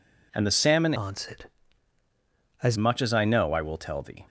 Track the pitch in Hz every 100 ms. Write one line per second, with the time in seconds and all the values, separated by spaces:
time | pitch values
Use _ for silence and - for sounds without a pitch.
0 | _ _ _ 110 104 - 151 156 165 135
1 | 98 101 - - - _ _ _ _ _
2 | _ _ _ _ _ _ 127 110 113 120
3 | 120 113 107 113 80 80 78 80 - 71
4 | 64 - -